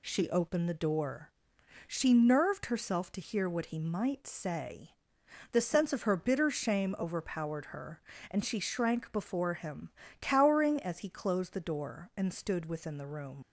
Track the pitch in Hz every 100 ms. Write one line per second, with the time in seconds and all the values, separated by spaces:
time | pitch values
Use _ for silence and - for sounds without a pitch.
0 | - - 165 175 170 175 170 165 156 156
1 | 143 127 - _ _ _ _ - - -
2 | 262 240 233 262 359 392 - 233 - 180
3 | 185 - - 208 185 170 165 160 160 170
4 | 247 285 - - 190 165 127 85 143 _
5 | _ _ _ - - 233 - - 311 254
6 | - 185 240 262 302 - - 202 190 190
7 | 165 165 156 - 151 151 143 143 139 165
8 | - - - 202 - 214 - - 233 240
9 | - 214 - 180 175 170 156 147 165 _
10 | - - - 269 294 302 302 294 185 170
11 | 190 - 202 185 180 190 170 147 139 -
12 | 170 - 190 - - 180 165 165 160 147
13 | 143 147 139 139 -